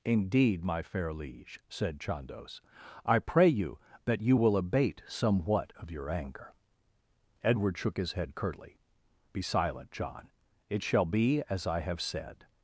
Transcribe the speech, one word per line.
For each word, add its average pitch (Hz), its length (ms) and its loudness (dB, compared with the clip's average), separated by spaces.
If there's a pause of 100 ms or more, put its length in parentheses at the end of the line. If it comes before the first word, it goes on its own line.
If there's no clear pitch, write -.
"Indeed, 110 600 4
my 85 160 -2
fair 82 320 -4
liege," 69 460 -12 (100)
said 82 300 -4
Chandos, 73 600 -8 (460)
"I 117 140 4
pray 175 280 4
you 98 300 0 (280)
that 113 140 0
you 120 160 6
will 110 220 6
abate 98 500 0
somewhat 101 680 0
of 82 140 -14
your 73 200 -6
anger." 73 440 -8 (920)
Edward 101 340 2
shook - 200 -4
his 90 160 -4
head 76 200 -4
curtly. - 440 -8 (560)
"Be 98 80 -4
silent, 76 500 -2
John. - 400 -8 (380)
It 104 120 -2
shall 104 220 2
be 113 460 2
as 95 180 -2
I 85 120 0
have 87 200 -4
said." - 460 -8 (180)